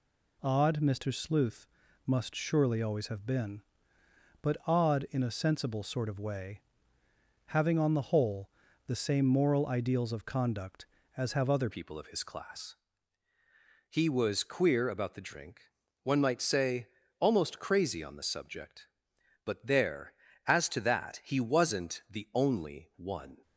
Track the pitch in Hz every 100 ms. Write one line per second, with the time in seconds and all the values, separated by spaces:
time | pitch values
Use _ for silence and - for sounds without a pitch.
0 | _ _ _ _ 139 131 151 151 147 131
1 | 139 - - 156 120 - - _ _ _
2 | - 127 - - - 151 131 113 110 107
3 | 104 107 104 131 104 104 _ _ _ _
4 | _ _ _ _ 147 151 - 170 165 143
5 | - 135 123 - 156 156 131 107 101 123
6 | 110 101 104 101 95 104 _ _ _ _
7 | _ _ _ _ _ 156 156 165 156 156
8 | 113 165 117 98 95 _ _ _ - 123
9 | - 139 135 131 143 143 143 123 120 127
10 | 117 113 - 131 123 101 92 - - _
11 | _ - 127 143 131 143 123 - 82 78
12 | - - - - - - - - _ _
13 | _ _ _ _ _ _ _ _ _ 160
14 | 160 127 110 101 - - 180 120 123 95
15 | 95 - 95 73 76 - _ _ _ _
16 | 131 143 139 120 - 139 131 123 120 _
17 | _ _ 185 220 156 - - 202 156 95
18 | 73 71 - - 69 - 73 - - _
19 | _ _ _ _ - 101 117 139 98 71
20 | 71 _ - _ - 160 165 - 117 117
21 | - - - 135 113 151 165 98 87 -
22 | _ 107 - 120 139 110 76 71 78 -
23 | 90 90 67 64 _